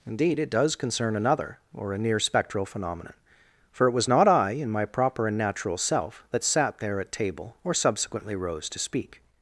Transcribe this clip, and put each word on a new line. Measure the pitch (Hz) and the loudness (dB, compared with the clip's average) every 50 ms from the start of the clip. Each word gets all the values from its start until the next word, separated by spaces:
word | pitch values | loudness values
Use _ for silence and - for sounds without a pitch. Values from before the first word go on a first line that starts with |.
| _ | _
Indeed, | 117 110 110 151 175 151 143 | -10 -2 0 0 0 2 0
it | 156 - | -2 0
does | 110 110 139 156 - | 2 2 2 2 0
concern | - - 123 - - 117 113 107 | -2 -4 -4 -2 -2 -2 0 0
another, | 104 107 127 156 147 - - - _ _ _ - | 2 2 2 2 2 0 -10 -12 _ _ _ -12
or | - 104 101 98 | -8 -6 -4 -4
a | |
near | 101 110 113 110 107 | -2 0 0 0 0
spectral | - - - 120 98 - - 104 98 | 0 2 2 2 0 2 -4 -4 -4
phenomenon, | - - 104 95 85 85 87 82 - - _ _ _ _ _ _ _ _ _ _ _ | -4 -6 -6 -4 -4 -6 -6 -10 -16 -18 _ _ _ _ _ _ _ _ _ _ _
for | _ - 127 | _ 2 2
it | 127 | 4
was | 120 123 107 | 4 2 2
not | 127 123 147 196 | 4 6 6 8
I, | 208 180 147 101 98 | 8 6 6 4 0
in | 113 147 151 113 | -2 -4 -4 -2
my | 107 107 104 | 0 0 -2
proper | 101 - - 127 131 - - 113 | -2 0 0 0 0 0 0 -2
and | 110 104 | 0 0
natural | 107 110 101 95 - - 104 85 | 0 0 -2 -2 -2 -4 -4 -2
self, | - - - 165 127 82 - - - - _ | -2 -2 0 0 0 -2 -4 -10 -16 -10 _
that | - 117 - | -4 -2 0
sat | - - 160 143 131 - | 0 2 2 0 0 -2
there | - 110 104 101 98 | -6 -6 -4 -4 -4
at | 92 - | -4 -6
table | - - 110 98 80 - 82 117 - _ _ | -4 -2 -2 -2 -2 -6 -12 -14 -14 _ _
or | 180 165 | -2 -2
subsequently | - - 135 110 - - - - 107 - 107 104 | 2 2 2 2 2 -6 -6 -6 -8 -6 -6 -6
rose | 95 92 87 82 78 - - | -4 -4 -4 -4 -6 -8 -10
to | - | -8
speak. | - - - - 135 80 - - - _ _ _ _ | -8 -8 -4 -4 -4 -4 -6 -16 -20 _ _ _ _